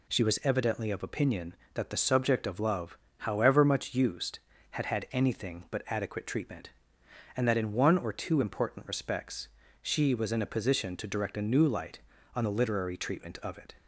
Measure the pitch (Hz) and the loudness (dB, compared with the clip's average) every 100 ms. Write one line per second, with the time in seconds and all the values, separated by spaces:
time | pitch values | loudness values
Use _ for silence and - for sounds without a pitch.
0 | _ - 107 - 143 127 120 110 110 98 | _ 2 2 2 2 2 0 0 -4 -4
1 | 92 - 143 101 85 - - - 104 101 | -6 0 0 0 -4 -12 -8 -6 -4 -2
2 | - 131 131 127 104 92 110 95 85 - | 2 4 4 2 0 -2 -2 -2 -6 -14
3 | _ _ - 104 120 139 143 139 - 123 | _ _ -4 4 6 8 6 4 0 0
4 | 123 87 - - _ _ _ - 101 107 | 0 0 -10 -12 _ _ _ -8 -4 -4
5 | - 127 131 - 92 85 - 101 - 110 | -2 2 2 0 -8 -10 -6 -8 -4 -4
6 | 101 - - 113 - 82 - _ _ _ | -2 -6 -4 -6 -6 -14 -16 _ _ _
7 | _ - - - 120 113 110 107 143 175 | _ -20 -12 0 2 2 0 4 6 4
8 | 117 - - 156 110 - 117 - - - | 0 -6 0 2 2 -2 -4 -4 -10 -8
9 | - 95 - - - _ _ _ - - | -4 -6 -6 -14 -14 _ _ _ -6 0
10 | 143 117 107 113 104 113 107 135 95 90 | 2 2 0 -2 -2 -2 0 0 -2 -8
11 | 104 104 104 107 104 131 156 101 80 - | -6 -4 -4 -4 0 4 4 2 -6 -14
12 | - _ _ 123 113 104 120 101 92 90 | -20 _ _ -2 0 0 0 0 -2 -4
13 | - 90 87 - 98 - - - | -6 -6 -8 -10 -10 -10 -18 -20